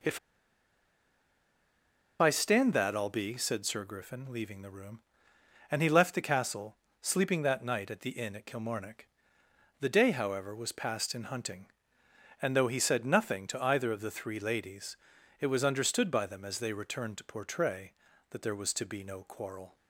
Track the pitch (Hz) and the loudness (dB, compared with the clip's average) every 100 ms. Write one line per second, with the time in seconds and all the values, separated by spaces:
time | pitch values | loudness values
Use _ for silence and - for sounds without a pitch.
0 | 156 - _ _ _ _ _ _ _ _ | -2 -4 _ _ _ _ _ _ _ _
1 | _ _ _ _ _ _ _ _ _ _ | _ _ _ _ _ _ _ _ _ _
2 | _ - 160 - - 214 269 143 98 104 | _ 4 6 6 4 6 6 4 2 2
3 | 101 110 101 123 - 113 101 110 98 98 | 0 0 -2 -2 -2 -2 -2 -6 -6 -12
4 | - 127 131 120 104 98 98 98 98 110 | -10 -12 -8 -6 -6 -8 -12 -14 -14 -16
5 | _ _ _ _ _ - - 147 160 160 | _ _ _ _ _ -20 -6 2 6 8
6 | 180 - - 135 123 107 107 _ _ _ | 6 0 0 0 0 -6 -10 _ _ _
7 | - 185 190 175 143 131 123 117 98 107 | -2 2 2 2 2 0 -2 -4 -4 -6
8 | 127 131 113 101 - 120 113 113 98 - | -6 -4 -6 -6 -10 -6 -4 -4 -8 -16
9 | - _ _ _ _ _ _ _ 135 190 | -20 _ _ _ _ _ _ _ 2 6
10 | 247 139 104 98 95 107 117 - 127 110 | 6 4 -2 -2 -6 -8 -8 -4 -4 -4
11 | - 123 107 131 107 92 98 _ _ _ | -4 -6 -6 -8 -8 -12 -16 _ _ _
12 | _ _ - - 135 131 123 127 - 127 | _ _ -20 -4 2 4 4 2 2 2
13 | 120 196 - 95 95 131 131 139 120 107 | 6 4 4 -6 -4 -2 2 4 2 -2
14 | 107 - 120 107 101 113 92 98 - - | -4 -6 -6 -4 -2 -2 -4 -12 -12 -14
15 | _ - - _ 143 131 139 135 127 - | _ -20 -20 _ 0 2 2 2 2 2
16 | 208 127 98 95 101 95 113 104 104 - | 2 2 0 -8 -8 -4 -4 -4 -6 -6
17 | 117 101 - 110 101 - 160 95 95 _ | -6 -8 -10 -10 -8 0 0 0 -12 _
18 | _ _ _ 117 113 101 98 - 101 101 | _ _ _ -6 -4 -2 -2 -4 -6 -8
19 | 98 95 92 - 98 95 95 _ | -8 -12 -14 -10 -10 -10 -16 _